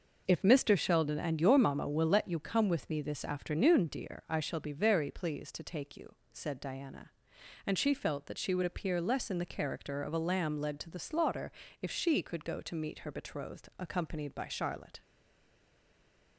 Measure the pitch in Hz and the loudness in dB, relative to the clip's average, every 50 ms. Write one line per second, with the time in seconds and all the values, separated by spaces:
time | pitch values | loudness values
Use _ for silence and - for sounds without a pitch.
0 | _ _ _ _ _ - 185 - - 185 247 269 - - 202 170 - - 175 165 | _ _ _ _ _ 2 2 6 8 8 8 8 8 4 4 4 4 4 4 4
1 | 160 143 151 151 - 165 160 151 156 190 269 285 220 143 139 143 143 147 147 156 | 4 2 0 -2 0 0 0 4 6 6 8 8 6 4 4 0 -2 0 2 2
2 | 160 160 180 214 - 202 175 156 - - - 226 214 196 175 151 - - 165 151 | 4 4 4 2 2 0 -4 -4 -4 0 0 2 2 2 2 0 -2 -4 -4 -2
3 | 139 - 147 - - 160 151 135 - - 151 156 214 320 349 254 170 - - 139 | -2 -4 -6 -4 -4 -6 -6 -6 -4 -4 0 4 6 6 6 6 4 0 -2 -8
4 | - - - - _ - 160 160 151 - - 160 147 151 143 143 196 220 214 170 | -8 -8 -10 -14 _ -4 -2 -2 -2 -2 -4 -4 -4 -6 -4 0 2 4 4 4
5 | 147 143 - - - 170 147 - - - - - 156 - - 151 143 - - - | 2 -2 -4 -4 -4 -4 -4 -4 -8 -10 -12 -12 -12 -8 -6 -6 -8 -8 -12 -16
6 | - - - _ _ _ _ - - 156 143 147 - 139 131 135 139 135 135 - | -16 -16 -18 _ _ _ _ -8 -6 -6 -6 -4 -6 -8 -8 -8 -10 -10 -12 -14
7 | - - _ _ _ _ - - - - - - - 202 196 - - 277 285 - | -16 -18 _ _ _ _ -20 -20 -20 -20 -20 -8 -2 -2 -2 2 2 0 0 2
8 | - 170 147 143 - - - - - - 185 180 180 175 - - - 190 180 175 | 0 -2 -2 -2 -4 -8 -8 -6 -2 -2 0 0 0 -2 -2 -4 -2 0 0 0
9 | 170 190 262 262 - - 190 175 175 - - - 156 135 139 - - - 139 143 | 0 0 0 -2 -2 -2 -2 -2 -2 -4 -2 -4 -2 -2 -4 -6 -6 -6 -4 -4
10 | 147 151 151 165 160 175 185 190 170 151 151 147 147 151 147 147 - 170 165 170 | -4 -2 -2 0 0 0 0 2 0 0 0 0 -2 -2 -4 -6 -10 -12 -10 -10
11 | - - - 320 330 254 - 135 139 - - - - - - _ - 180 - - | -8 -4 0 2 2 2 0 -2 -6 -6 -10 -14 -20 -20 -10 _ -8 -6 -4 0
12 | - 349 311 202 - - - 160 - - 156 160 - - 170 160 156 151 - - | 2 2 2 2 0 -2 -8 -6 -4 -4 -6 -6 -6 -6 -4 -4 -4 -4 -6 -8
13 | - 151 - 147 - - - 143 139 - - 170 - - _ - 180 - - 185 | -10 -8 -8 -8 -10 -8 -8 -8 -8 -8 -10 -12 -16 -18 _ -10 -8 -2 -2 -2
14 | 165 - - 156 147 143 - - - - - - 175 143 - - - - - - | -2 -2 -4 -4 -4 -6 -6 -6 -8 -6 -6 -4 -4 -4 -4 -8 -12 -18 -20 -20
15 | _ _ _ _ _ _ _ _ _ _ _ _ _ _ _ _ _ _ _ _ | _ _ _ _ _ _ _ _ _ _ _ _ _ _ _ _ _ _ _ _
16 | _ _ _ _ _ _ _ | _ _ _ _ _ _ _